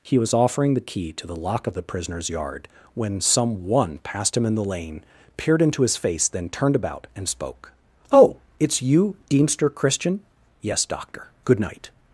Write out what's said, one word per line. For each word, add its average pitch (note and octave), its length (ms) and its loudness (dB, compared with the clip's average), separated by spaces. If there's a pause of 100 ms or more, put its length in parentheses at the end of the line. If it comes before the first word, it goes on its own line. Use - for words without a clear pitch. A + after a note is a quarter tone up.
He - 160 0
was A2+ 160 2
offering B2 400 2
the B2+ 80 0
key F2 320 -8
to - 140 -12
the E2+ 80 -8
lock F2+ 320 -4
of G2 60 -4
the F2 100 -6
prisoners' E2 460 -8
yard C#2+ 380 -8 (260)
when G2+ 280 -4
some A2+ 440 0
one F#2+ 340 0
passed - 360 -4
him A#2+ 100 2
in A2 100 0
the G#2+ 80 -2
lane, E2+ 400 -6 (340)
peered D#3+ 240 2
into D3 220 4
his A#2 120 2
face, E2+ 320 -2
then F2 220 -6
turned C#3 260 0
about F2 400 -4
and G2 140 -8
spoke. - 420 -10 (400)
"Oh, C4+ 260 8 (220)
it's - 220 0
you, E3+ 340 2 (140)
Deemster D3 440 2
Christian?" F3 480 0 (400)
"Yes, - 240 -2
doctor. - 460 -12 (120)
Good A#2+ 160 4
night!" - 300 -8 (240)